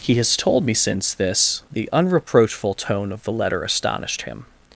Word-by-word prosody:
He 125 - +2
has 120 -1 +3
told 130 - +1
me 115 - +1
since 95 -3 +1
this 95 -1 +2
the 110 0 -5
unreproachful 155 - +2
tone 100 0 -4
of 110 - -12
the 105 - -5
letter 110 0 -2
astonished - - -2
him. - - -13
110 Hz, 175 wpm, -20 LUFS, 100-120 Hz, -, has